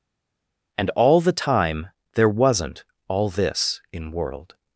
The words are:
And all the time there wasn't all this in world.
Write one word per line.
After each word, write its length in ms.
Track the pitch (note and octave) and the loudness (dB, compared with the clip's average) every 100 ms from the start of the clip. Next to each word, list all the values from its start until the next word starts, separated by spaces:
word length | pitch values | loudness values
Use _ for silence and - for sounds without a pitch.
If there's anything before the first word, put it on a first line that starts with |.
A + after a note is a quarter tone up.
| _ _ _ _ _ _ _ - | _ _ _ _ _ _ _ -6
And 120 | G2 - | -4 2
all 240 | B2 E3+ | 4 6
the 120 | E3+ | 4
time 560 | F3 - A#2+ E2 D#2 F2+ _ _ | -2 0 2 2 -2 -10 _ _
there 140 | - A2 | 0 2
wasn't 560 | G#2 C3+ G#2+ D#2 - _ _ _ | 4 2 2 -4 -12 _ _ _
all 220 | F#2+ G#2 | -2 -2
this 500 | F2+ F2+ - - - _ | 0 -2 -2 -6 -8 _
in 200 | E2+ D#2+ | -12 -8
world. 420 | E2 D2 C#2 D#2+ _ _ | -6 -6 -8 -16 _ _